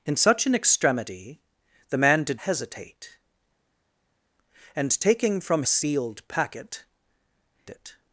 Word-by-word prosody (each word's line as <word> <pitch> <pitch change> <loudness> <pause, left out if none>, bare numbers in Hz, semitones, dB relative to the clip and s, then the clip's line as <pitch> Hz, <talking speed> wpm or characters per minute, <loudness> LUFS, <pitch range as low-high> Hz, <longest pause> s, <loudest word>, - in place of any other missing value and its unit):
In 150 - -3
such 225 - +4
an 260 - +2
extremity 125 - 0 0.5
the 140 - -3
man 145 +3 +4
did 140 -5 -6
hesitate, 465 - -8 1.6
and 140 -4 0
taking 215 -1 +1
from 165 -4 -2
sealed 140 -6 -1
packet, - - -7 0.9
it. - - -20
150 Hz, 105 wpm, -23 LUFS, 140-215 Hz, 1.6 s, such